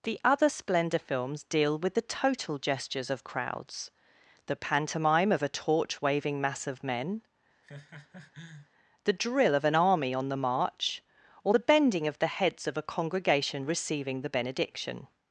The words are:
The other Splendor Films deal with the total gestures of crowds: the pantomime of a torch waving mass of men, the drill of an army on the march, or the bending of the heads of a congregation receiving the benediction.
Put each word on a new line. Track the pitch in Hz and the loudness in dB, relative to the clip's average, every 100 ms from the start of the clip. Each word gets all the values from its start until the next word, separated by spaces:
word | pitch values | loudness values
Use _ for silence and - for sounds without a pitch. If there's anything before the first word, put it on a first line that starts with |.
The | - 220 | -6 0
other | 233 277 302 | 2 4 2
Splendor | - - 175 170 165 | 2 0 0 2 -2
Films | - 131 127 147 | -2 -4 -2 -8
deal | - 156 147 156 | -2 0 2 0
with | 185 | 0
the | 233 | -2
total | - - 269 262 - 143 | -4 -2 0 0 -4 -4
gestures | - 135 - 135 123 | -2 -2 -4 -8 -4
of | 131 - | -6 -4
crowds: | 127 123 - - - - _ _ _ _ _ - | -6 -4 -6 -10 -14 -14 _ _ _ _ _ -6
the | 143 | -6
pantomime | - 147 151 160 156 160 202 | 0 0 0 0 2 4 4
of | 170 | 2
a | 143 | 0
torch | - - 160 - - | -4 0 0 0 -2
waving | 143 143 147 143 | -2 0 -2 -4
mass | 139 139 - | -4 -4 -8
of | 131 | -8
men, | 135 120 147 220 _ _ _ _ _ 143 - 156 147 185 - - 165 151 143 _ _ _ | -6 -4 -4 -6 _ _ _ _ _ -20 -18 -20 -20 -20 -20 -20 -18 -20 -20 _ _ _
the | - | -2
drill | 185 233 262 220 | 0 0 4 4
of | 143 | 6
an | 151 | 4
army | 156 185 180 131 | 4 4 4 2
on | 131 139 | -2 -2
the | 139 | -2
march, | 131 127 180 - - - _ _ _ - | 0 0 -2 -2 -6 -6 _ _ _ -6
or | 190 | 2
the | 233 | 2
bending | - 302 277 185 151 | 6 6 6 2 -2
of | - | -2
the | 160 | -4
heads | - 180 - 160 | 2 0 0 -6
of | 143 | -4
a | |
congregation | - - 165 185 180 143 135 143 | -6 -4 -2 -2 2 2 0 -4
receiving | 135 165 - 151 135 131 | -4 -4 -2 -4 -2 -4
the | 139 | -4
benediction. | 127 123 135 - - - 120 123 _ _ | -4 -2 -2 -4 -4 -10 -10 -14 _ _